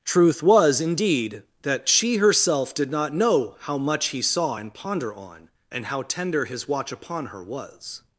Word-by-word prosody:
Truth 170 -3 +3
was, 155 - +6
indeed, 160 - -1 0.2
that 140 -2 -3
she 230 0 +5
herself 200 -10 +3
did 140 -2 -3
not 150 -1 -3
know 225 +8 +1
how 145 -1 -5
much 150 +2 -1
he 135 -4 -6
saw 165 +3 0
and 105 0 -13
ponder 195 - -6
on 85 -5 -19 0.2
and - - -7
how 135 -1 -5
tender 180 0 -3
his 125 -2 -9
watch 140 -2 -4
upon 165 -5 -9
her 100 -5 -14
was. - - -12
145 Hz, 175 wpm, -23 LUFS, 125-170 Hz, 0.2 s, was